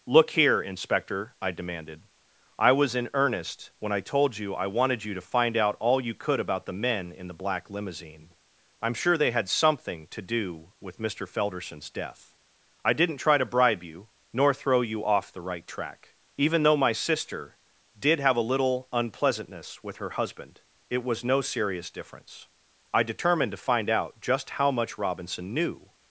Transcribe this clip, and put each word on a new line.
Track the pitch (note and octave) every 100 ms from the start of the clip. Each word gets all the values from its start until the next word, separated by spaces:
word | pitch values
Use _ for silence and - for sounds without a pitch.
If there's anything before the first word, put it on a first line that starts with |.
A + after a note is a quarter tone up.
| -
"Look | C#3+ D#3+
here, | E3 C#3+ G#2+
Inspector!" | F#2 F#2+ - G2 - G2 A2+ _
I | F#2+
demanded, | F2 F2 E2+ D#2 D#2+ - _ _ _ _ -
"I | A2+
was | C#3 C#3+
in | B2 A#2+
earnest | C#3 C#3 G2+ E2 - - _
when | G#2+
I | G2+
told | F#2+ C#3 C#3+ G#2+
you | G2+
I | F#2+
wanted | G2 G#2 C3 A#2+
you | G#2
to | F#2
find | - B2 A#2+
out | A2+ G#2 -
all | A#2 C3
you | A#2+
could | G#2+ - C3
about | F#2+ F#2+
the | -
men | F#2 B2 G#2+ F2
in | F2 F#2
the |
black | E2 G2 F#2 -
limousine. | G2+ G2+ E2+ D#2+ D#2 D#2 _ _ _ _ _
I'm | A2+
sure | A#2+ F3+
they | E3 C#3
had | A#2 G2
something | - D#3 D3 - E2+ D#2
to | -
do | F#2 A#2 G2 E2 E2+ _
with | F#2+ -
Mister | A2 - F#2
Felderson's | A2+ G#2 F#2 - D#2 -
death. | - D2+ - - _ _ _ _ _
I | A2
didn't | B2 F3 C#3
try | D#3 D3
to |
bribe | A#2+ B2 B2+ G#2
you, | E2+ D#2+ G#2+ _ _
nor | A#2 C#3+
throw | C3 C#3+ B2+
you | A#2 A2
off | G#2 G2+ -
the | F#2
right | F2 F2 -
track. | - D#2 - - _ _
Even | - D3 E3
though | D3+ D3+
my | C3
sister | A2 - D#3 - E2+ D2 _ _ _ _ G#2+
did | C#3+ D#3
have | C#3 A#2+
a | A2+
little | C3 C3 B2+ -
unpleasantness | A#2+ A#2+ - C#3+ A2 G2 F#2 - -
with | G#2 -
her | F#2+
husband, | - A2 - C#2 - _ _ _
it | B2
was | B2 A2+
no | B2 C3+
serious | C3+ A#2+ G#2 F2+ E2+
difference." | F2 E2+ - - - - _ _ _ _
I | A2+
determined | A#2+ A2+ F3 E3+ A#2+
to | F#2+ -
find | A#2+ G#2+
out | A2 E2 -
just | - B2+ -
how | - C#3
much | B2+ A2+ -
Robinson | G2 F2 F2+ - F2+
knew. | B2+ E3 - D#2+ _ _